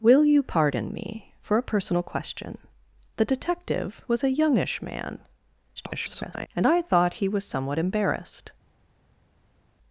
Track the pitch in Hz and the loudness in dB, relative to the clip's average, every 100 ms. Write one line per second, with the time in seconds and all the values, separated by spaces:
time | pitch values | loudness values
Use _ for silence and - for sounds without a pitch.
0 | 226 269 302 294 269 170 151 113 107 - | 8 8 8 4 4 2 2 0 -4 -6
1 | - 214 - _ - 214 - 208 - 175 | -8 -10 -16 _ -2 -2 0 -2 0 -2
2 | 175 - - - - - - _ _ _ | -2 -8 -8 -10 -12 -14 -18 _ _ _
3 | _ - 214 262 - 349 - - - - | _ -2 0 0 -2 -4 -4 -4 -4 -10
4 | - 233 269 269 311 240 127 - - 57 | -4 0 0 2 2 2 0 -6 -8 -8
5 | 50 - - _ _ _ _ - - - | -8 -10 -16 _ _ _ _ -16 -10 -8
6 | - - - - - - 226 349 349 175 | -8 -8 -10 -10 -8 0 2 2 2 2
7 | 175 - 196 202 - 139 135 147 180 208 | 2 0 -2 -2 -4 -4 -2 -2 0 0
8 | 190 - - - - _ _ _ _ _ | 0 -2 -8 -16 -18 _ _ _ _ _
9 | _ _ _ _ _ _ _ _ _ | _ _ _ _ _ _ _ _ _